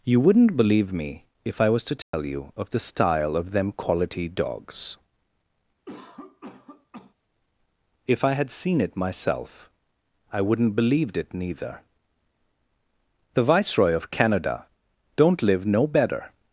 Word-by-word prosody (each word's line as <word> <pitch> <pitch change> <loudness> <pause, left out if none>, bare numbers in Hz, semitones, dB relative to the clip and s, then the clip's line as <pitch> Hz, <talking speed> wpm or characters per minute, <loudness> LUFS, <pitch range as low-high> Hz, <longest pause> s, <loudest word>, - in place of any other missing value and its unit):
You 125 -1 +4
wouldn't 210 - +6
believe 105 -3 +3
me 75 -6 -8 0.2
if - - -5
I 110 - +5
was 115 +2 +1
to 150 - -3
tell 80 - -6
you 70 0 -9
of - - -9
the - - -1
style 75 -1 +1
of 85 +3 -3
them 100 -1 -1
quality 85 -1 -3
dogs. 90 - -5 3.1
If 125 -2 0
I 135 0 +3
had 135 -2 -2
seen 180 +5 +1
it - - -4
myself 95 0 -4 0.6
I 100 -2 -2
wouldn't 115 +1 +1
believed 135 +7 +1
it - - -5
neither. 90 -4 -8 1.5
The - - +2
Viceroy 85 - +3
of 80 - -4
Canada - - 0 0.5
don't 165 0 +4
live 95 -3 +2
no 105 +8 +2
better. 150 - -1
105 Hz, 130 wpm, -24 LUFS, 90-130 Hz, 3.1 s, wouldn't